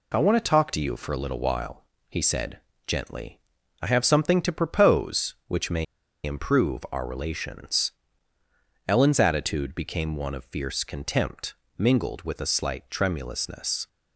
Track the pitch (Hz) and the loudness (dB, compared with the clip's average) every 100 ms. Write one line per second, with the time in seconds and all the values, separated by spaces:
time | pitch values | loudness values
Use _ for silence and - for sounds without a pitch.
0 | _ - 170 226 - 156 151 156 67 58 | _ 2 4 2 4 4 4 -2 -2 -4
1 | - 67 69 64 64 60 57 - _ _ | -4 -4 -2 0 0 -2 -6 -12 _ _
2 | _ 90 - 65 55 - _ _ - 71 | _ -2 0 -2 -4 -10 _ _ -4 -4
3 | - 60 55 - _ _ _ _ - 123 | -4 -10 -10 -14 _ _ _ _ 0 2
4 | - 151 156 180 175 160 165 - 202 80 | 4 4 4 2 2 -2 -2 6 6 6
5 | 53 - - - _ 87 - 82 80 _ | 2 -6 -6 -10 _ -4 0 -2 -4 _
6 | _ _ 73 73 - 135 85 65 - 65 | _ _ -6 -6 2 4 4 -2 -6 -6
7 | 62 64 78 78 - - - - - _ | -4 -4 -6 -6 -8 -12 -4 -4 -4 _
8 | _ _ _ _ _ _ _ _ - 107 | _ _ _ _ _ _ _ _ 0 4
9 | 139 143 95 76 - 76 69 - 76 - | 6 6 4 2 -2 -2 -4 -4 -4 -4
10 | 80 76 71 67 - 78 67 - - 73 | -2 -2 -4 -6 -8 -6 -4 -4 -6 -8
11 | 71 - 69 - - - _ - 113 127 | -2 -2 -2 -6 -14 -14 _ 0 2 4
12 | 67 57 82 73 69 - 69 64 _ - | 0 -6 -6 -4 -2 -2 -2 -4 _ -2
13 | 95 80 62 58 - - - - - _ | 0 0 -4 -6 -8 -8 -6 -6 -8 _
14 | _ | _